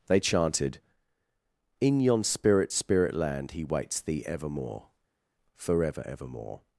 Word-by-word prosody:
They 95 Hz, -, +5 dB
chanted," 80 Hz, -8 st, +1 dB, 1.0 s
In 140 Hz, +1 st, +4 dB
yon 125 Hz, -4 st, +4 dB
spirit 100 Hz, 0 st, +3 dB
spirit 90 Hz, -6 st, +2 dB
land 70 Hz, -4 st, -4 dB
he 80 Hz, -1 st, -7 dB
waits -, -, -3 dB
thee 75 Hz, -2 st, -5 dB
evermore, 75 Hz, -4 st, -8 dB, 0.7 s
forever 85 Hz, -4 st, -1 dB
evermore." 65 Hz, -2 st, -12 dB
80 Hz, 115 wpm, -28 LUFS, 75-95 Hz, 1.0 s, They